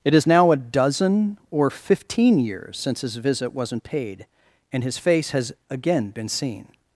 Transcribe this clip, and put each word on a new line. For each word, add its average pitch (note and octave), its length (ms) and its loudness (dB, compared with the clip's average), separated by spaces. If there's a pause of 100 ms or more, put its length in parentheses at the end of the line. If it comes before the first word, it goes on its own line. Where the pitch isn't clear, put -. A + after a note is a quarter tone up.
It C#3+ 100 2
is D3+ 120 6
now E3+ 260 6
a D3 60 4
dozen C#3+ 800 0 (140)
or D3 180 2
fifteen - 720 2
years G#2 400 -6
since B2+ 220 -4
his A#2 160 -6
visit B2 360 -2
wasn't A#2+ 300 -6
paid, G#2 420 -8 (460)
and B2+ 120 -2
his B2 140 -6
face E3 340 0
has B2+ 200 -4 (180)
again C3+ 400 -2
been A2 200 -10
seen. - 400 -6 (260)